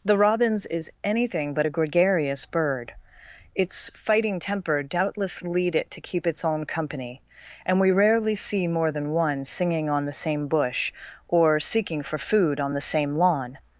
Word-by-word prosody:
The 210 +1 +3
robins 215 0 +3
is 165 -1 -4
anything 205 -9 -1
but 150 +1 +1
a - - +1
gregarious 160 -2 +1
bird. 140 -8 -3 0.6
Its 190 -1 +2
fighting 215 -4 0
temper 175 -6 -2
doubtless 185 +5 -2
lead 180 0 -1
it - - -1
to - - -10
keep 175 -1 -5
its 165 0 -2
own 155 -1 -1
company, 140 -5 -6 0.5
and 185 0 +2
we 190 0 +4
rarely 215 +3 +3
see 195 -2 +1
more 165 -1 0
than 150 -1 -5
one 150 -3 -1
singing 160 +2 +2
on 145 -1 0
the 145 - -6
same 150 0 +1
bush, 140 -4 0 0.3
or 160 -3 +4
seeking 165 -3 +1
for 155 +1 -5
food 165 -6 +1
on 140 0 -2
the 140 - -3
same 145 -2 +3
lawn. 145 -7 0
165 Hz, 170 wpm, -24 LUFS, 145-190 Hz, 0.6 s, we